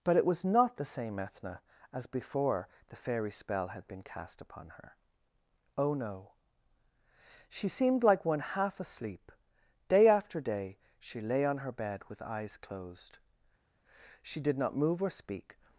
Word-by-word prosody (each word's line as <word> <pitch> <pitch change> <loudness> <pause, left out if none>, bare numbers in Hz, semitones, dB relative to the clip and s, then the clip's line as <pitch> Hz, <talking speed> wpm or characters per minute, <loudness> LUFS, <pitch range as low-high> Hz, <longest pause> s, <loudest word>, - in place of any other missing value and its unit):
But 175 -1 +5
it - - +6
was 180 0 +2
not 240 +5 +5
the - - -4
same 115 -8 -1
Ethna 95 +1 -9 0.3
as 125 -1 -5
before 135 +2 -2 0.2
the - - -17
fairy 115 -4 -3
spell 95 -3 -2
had - - -13
been 95 -2 -13
cast - - -10
upon - - -16
her. - - -20 0.8
Oh, 140 +1 +2
no! 100 -8 -7 1.1
She 200 - -2
seemed 255 +4 +3
like 200 -4 +7
one 155 -2 +2
half 195 +6 -2
asleep. 110 - -4 0.6
Day 200 +4 +9
after 210 -5 +4
day 100 -6 -5 0.2
she 120 - -9
lay 125 +5 0
on 140 -1 0
her 135 -1 -6
bed 105 -4 -6
with 105 - -15
eyes 110 -2 -6
closed. 90 -2 -12 1.0
She 155 - -4
did 145 -2 0
not - - -1
move 165 +6 +1
or 195 - +1
speak. 100 - -6
135 Hz, 160 wpm, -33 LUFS, -, 1.1 s, Day